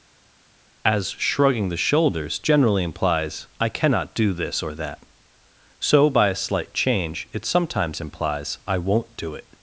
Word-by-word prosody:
As 105 Hz, -3 st, +2 dB
shrugging 130 Hz, -8 st, +2 dB
the 85 Hz, -, -4 dB
shoulders 85 Hz, -, +1 dB
generally 120 Hz, -11 st, +3 dB
implies 80 Hz, -2 st, -2 dB
"I -, -, +2 dB
cannot -, -, 0 dB
do 105 Hz, -3 st, +2 dB
this 85 Hz, -1 st, -3 dB
or 80 Hz, -, -5 dB
that," 80 Hz, 0 st, -8 dB, 0.8 s
so 150 Hz, 0 st, +6 dB
by 120 Hz, -7 st, +4 dB
a 95 Hz, -, -2 dB
slight -, -, -3 dB
change, 90 Hz, -10 st, -1 dB
it 110 Hz, +1 st, -6 dB
sometimes 110 Hz, -, 0 dB
implies 75 Hz, -2 st, -4 dB
"I 95 Hz, -2 st, -1 dB
won't 115 Hz, +6 st, -1 dB
do 80 Hz, -2 st, -6 dB
it." -, -, -15 dB
95 Hz, 150 wpm, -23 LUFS, 80-115 Hz, 0.8 s, so